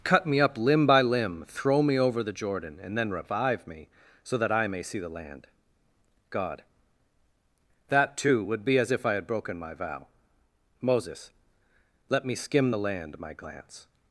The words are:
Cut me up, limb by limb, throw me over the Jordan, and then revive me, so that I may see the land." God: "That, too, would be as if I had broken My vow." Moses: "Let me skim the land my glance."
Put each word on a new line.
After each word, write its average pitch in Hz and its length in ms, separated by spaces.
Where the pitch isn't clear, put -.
Cut - 220
me 143 160
up, 143 160
limb 143 300
by 135 140
limb, 117 460
throw 139 340
me 143 180
over 120 240
the 104 100
Jordan, 90 480
and 101 160
then 113 140
revive 104 560
me, 80 220
so - 140
that 110 140
I 110 160
may 92 160
see - 160
the 87 100
land." 78 380
God: 90 340
"That, 139 280
too, 127 260
would 104 220
be 131 140
as 120 140
if 120 140
I 110 80
had 95 140
broken 104 300
My 80 160
vow." 76 340
Moses: 123 500
"Let 135 180
me 123 100
skim 131 360
the 110 100
land 87 400
my 78 140
glance." - 540